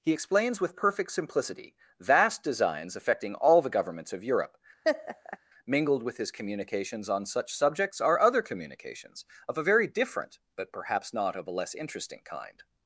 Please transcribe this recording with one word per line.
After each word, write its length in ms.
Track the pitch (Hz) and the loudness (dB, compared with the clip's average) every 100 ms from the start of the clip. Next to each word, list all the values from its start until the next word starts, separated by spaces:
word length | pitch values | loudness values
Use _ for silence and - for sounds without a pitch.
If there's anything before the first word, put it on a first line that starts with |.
He 100 | - | 0
explains 500 | 156 - 196 240 208 | -2 2 2 2 -2
with 160 | 175 - | -4 0
perfect 340 | 202 202 185 | 0 0 -4
simplicity 640 | - 160 147 123 92 - _ _ _ | -6 -2 -2 -2 -10 -14 _ _ _
vast 420 | 90 147 220 - | 6 6 6 2
designs 540 | 156 110 95 76 87 | -4 2 2 2 -8
affecting 400 | 95 - 113 104 | -4 0 0 -2
all 260 | 101 147 170 | 2 8 8
the 80 | 135 | 6
governments 440 | 110 90 82 80 | 0 0 -6 -8
of 100 | 92 | -8
Europe. 340 | 113 117 - _ _ _ 320 294 - - - - _ _ - | 0 0 0 _ _ _ 0 0 -6 -14 -16 -18 _ _ -2
Mingled 360 | 143 151 135 | 0 2 2
with 120 | 117 113 | 0 -4
his 140 | 104 | -6
communications 800 | - 104 101 95 101 98 110 101 | -6 -8 -6 -4 -4 -4 -6 -2
on 160 | 98 | -2
such 280 | 101 123 - | -2 -4 -4
subjects 480 | - 147 151 196 - | 0 0 2 -4 0
are 200 | 139 170 | 2 6
other 220 | 226 254 | 4 4
communications 840 | - 101 76 65 64 - - - - - - | -2 -10 -10 -12 -14 -14 -16 -20 -20 -14 -8
of 80 | 131 | -2
a 80 | |
very 220 | 156 220 190 | 2 2 2
different, 520 | 208 247 - - - _ | -2 -2 -4 -8 -16 _
but 160 | - 92 | -10 -10
perhaps 420 | - 85 104 - | -10 -2 -2 -2
not 220 | 113 95 | -2 -2
of 140 | 92 87 | -2 -6
a 80 | 90 | -4
less 180 | 90 | -4
interesting 460 | - 156 - - - | -8 -10 -10 -10 -14
kind. 380 | - 69 - - - _ | -12 -12 -12 -18 -20 _